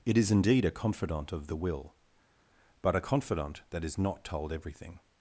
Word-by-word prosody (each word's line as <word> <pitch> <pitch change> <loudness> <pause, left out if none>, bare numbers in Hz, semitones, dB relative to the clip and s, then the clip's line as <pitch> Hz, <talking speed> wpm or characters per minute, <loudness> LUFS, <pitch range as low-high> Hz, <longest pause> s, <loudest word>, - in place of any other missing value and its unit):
It 115 -2 +3
is 110 -2 +6
indeed 105 +5 +7
a - - +3
confidant 80 -9 -3
of 80 -5 -6
the 80 - -5
will, 85 0 -4 0.9
but - - +4
a - - +4
confidant 85 - -1
that 85 -1 -5
is 80 -1 -5
not 95 -1 -1
told 75 -1 -5
everything. 80 -1 -10
85 Hz, 185 wpm, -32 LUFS, 80-110 Hz, 0.9 s, indeed